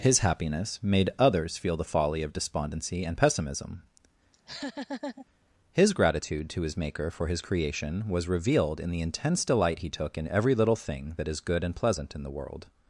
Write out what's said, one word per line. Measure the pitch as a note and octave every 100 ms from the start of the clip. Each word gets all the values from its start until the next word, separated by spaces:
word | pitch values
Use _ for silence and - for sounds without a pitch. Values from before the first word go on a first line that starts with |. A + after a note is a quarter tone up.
His | C3 C3
happiness | F#2+ D#2+ D#2+ D#2 G#2+ -
made | G2+ G2 F#2 -
others | C3 F2+ E2 -
feel | F#2 D#2+
the |
folly | D#2+ D#2 D2+ D#2+
of | D2+
despondency | - - D#2+ D2+ D#2+ - F2+
and | E2+
pessimism. | E2+ D3 - D2 C#2 - F2 - _ _ _ _ _ - - C#4 D4 B3+ C4+ C#4+ A#3+ - _ _ _ _
His | - G#3
gratitude | F#3 F2 D2+ - D2+ D#2
to | -
his | D#2+ F2
Maker | D2+ - D2+
for | - E2
his | E2+
creation | - F#2 D2+ - D2+ F2+ G#2+
was | F2 E2+
revealed | F2+ F2+ D3 D#2 D#2
in | E2+
the | E2+
intense | E2 - D3 F3
delight | - A#2+ E2+ E2
he | E2
took | - D2+ -
in | D2+
every | F#2+ A#2+ B2
little | A2
thing | A2+ - C#2 C#2+ E2
that | D#2
is | D#2
good | - E2+ F2
and | F2+
pleasant | A#2+ E2 C#2+ D2
in |
the | C#2
world. | C#2 C2+ - - _